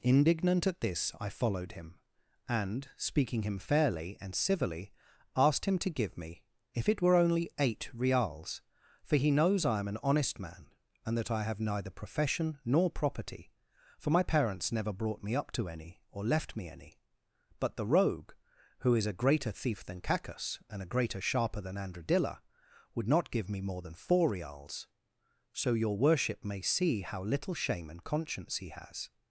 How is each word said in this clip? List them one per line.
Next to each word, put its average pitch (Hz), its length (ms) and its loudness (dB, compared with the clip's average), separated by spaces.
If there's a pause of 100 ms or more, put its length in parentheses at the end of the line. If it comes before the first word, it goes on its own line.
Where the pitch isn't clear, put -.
Indignant 160 600 4
at 185 160 0
this 92 380 -2
I 101 100 -4
followed 92 440 -2
him, 85 260 -14 (500)
and 113 480 -2
speaking 123 460 0
him 101 160 -2
fairly 101 600 0
and 95 140 -10
civilly 98 580 -2 (440)
asked 139 300 4
him 196 120 2
to 175 140 -2
give 107 260 -2
me 82 300 -10 (260)
if 117 160 2
it 214 140 0
were 180 100 6
only 170 460 4
eight 131 340 0
reals, 117 720 -2 (400)
for - 140 2
he 139 120 4
knows 160 340 4
I 120 160 2
am 101 80 -2
an 101 140 -4
honest 139 380 2
man 82 340 -12 (320)
and 117 140 0
that 110 100 -2
I 110 140 0
have 107 160 -4
neither 104 320 -2
profession 151 760 -2
nor 170 240 4
property, - 600 -4 (480)
for - 100 -2
my 170 140 6
parents 113 480 2
never 107 200 0
brought 107 300 -2
me 107 140 -2
up 139 160 -4
to 95 180 -2
any 82 400 -10
or 101 160 -6
left 143 300 0
me 95 120 -6
any; 76 320 -16 (600)
but - 180 -4
the 107 80 -4
rogue, 117 480 2 (460)
who 123 160 6
is 110 100 2
a 104 80 0
greater 123 380 2
thief - 320 -4
than 92 180 -10
Cacus - 680 -4
and 98 140 -10
a 87 100 -10
greater 117 300 -2
sharper 117 400 0
than 95 160 -6
Andradilla, 98 640 -2 (540)
would 110 120 0
not 156 220 4
give 110 180 -2
me 98 140 -4
more 92 220 -4
than 82 100 -10
four 175 360 4
reals; 73 580 -8 (680)
so - 200 0
your 110 220 0
worship 131 480 2
may 101 180 -6
see 139 400 0
how 95 220 -6
little 120 300 -2
shame 85 380 -4
and 85 120 -12
conscience - 540 -4
he 90 120 -8
has. - 420 -12 (200)